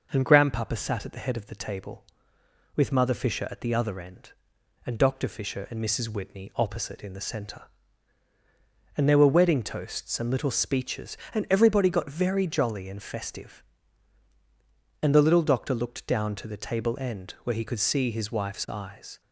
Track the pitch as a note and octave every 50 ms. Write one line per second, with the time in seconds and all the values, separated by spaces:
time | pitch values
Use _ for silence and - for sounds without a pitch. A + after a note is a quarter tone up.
0 | _ _ - C3+ C3 - D3+ C#3+ D3 C#3+ - A#2 A2+ - A#2 - - - B2+ G#2+
1 | - - - A#2+ - C3 A#2+ A#2 G#2 - - - - - G2+ F#2+ - G2+ G#2+ -
2 | _ _ _ _ _ _ _ _ _ _ _ _ _ _ _ - C#3+ - C3+ C3
3 | B2+ A#2+ B2 - - A#2+ - - - - A#2+ - - A#2 A2+ A2+ A#2 A2 F#2 F#2+
4 | F2 F2+ F#2 - - - - _ _ _ _ _ _ _ _ _ _ - A#2+ A2
5 | C3+ C3 - - - A2+ - - G2+ - - G2+ G2 - A2+ A2+ A2 G#2 - -
6 | A2+ A2 G#2+ G#2 F#2+ - - G2 F#2+ G2+ _ - A#2 - - G#2 - - G#2 -
7 | - G2 F#2 G2 - - - G#2+ G2+ G2+ - - - - _ _ _ _ _ _
8 | _ _ _ _ _ _ _ _ _ _ _ _ _ _ _ _ _ _ _ -
9 | C#3+ C#3+ D3 C#3+ D3 C#3 C3+ E3+ F3+ F3 D#3 C3 A2+ - - - F#2 - - -
10 | - - - - A#2 A#2+ B2+ B2 - C3+ - - - - C#3 C3 B2+ - - -
11 | B2+ - - - - - - A3 - - F#3+ G3 A3+ A3+ G3+ G#3 F#3+ F#3 F3 F3+
12 | - C#3+ C#3 D#3+ F3+ F#3 G3 G3 F#3+ E3 - - C3 A#2 G#2+ G2+ F#2 F#2+ G2 G2+
13 | - - - A2+ - - - - - - - - _ _ _ _ _ _ _ _
14 | _ _ _ _ _ _ _ _ _ _ _ _ _ _ _ _ _ _ _ _
15 | - B2 C#3 D3+ D3 D#3 E3+ F3 D#3 D3 C3+ - - - C3+ A2+ A#2+ A#2+ _ -
16 | _ - C3 A2 G#2+ G#2+ G#2 - - A2 A2 G2+ - - A#2+ A2+ A2+ A#2 A#2+ -
17 | C3 B2+ A2+ G2 F2+ - - - _ A#2+ A2+ A2+ A2+ - B2 G#2+ - - - C#3
18 | C3 B2 G#2 A2+ G#2 G2+ A#2 G#2+ G2+ G2 G2 - - - A2+ G#2 G2 F#2+ G#2 -
19 | - - - _ _ _